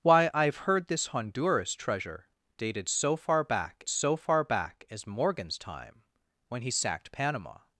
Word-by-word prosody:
Why, 165 -1 +8
I've 150 -1 +2
heard 190 -2 +3
this 165 -3 0
Honduras 110 -6 0
treasure - - -5 0.3
dated 110 -6 -4
so 145 - +3
far 160 -1 +2
back 150 - -3
so 145 +1 +2
far 160 -1 +2
back - - -3
as 110 0 -10
Morgan's 105 - -1
time, - - -14 0.5
when 120 0 -6
he 125 - -5
sacked 120 - 0
Panama. - - -4
150 Hz, 155 wpm, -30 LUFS, 115-165 Hz, 0.5 s, Why